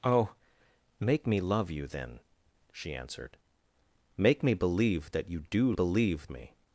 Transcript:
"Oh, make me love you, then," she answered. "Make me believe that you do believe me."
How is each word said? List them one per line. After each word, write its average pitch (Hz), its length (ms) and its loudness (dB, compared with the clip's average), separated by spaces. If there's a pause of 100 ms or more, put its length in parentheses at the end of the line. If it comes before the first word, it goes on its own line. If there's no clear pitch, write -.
"Oh, 123 260 4 (720)
make 127 260 0
me 104 140 2
love 92 300 0
you, 73 160 -6
then," 62 340 -10 (520)
she - 220 -10
answered. 62 420 -12 (800)
"Make 113 260 4
me 127 120 4
believe 90 560 2
that - 180 -4
you 85 120 -6 (100)
do 120 220 2
believe 92 580 0
me." 60 260 -14 (180)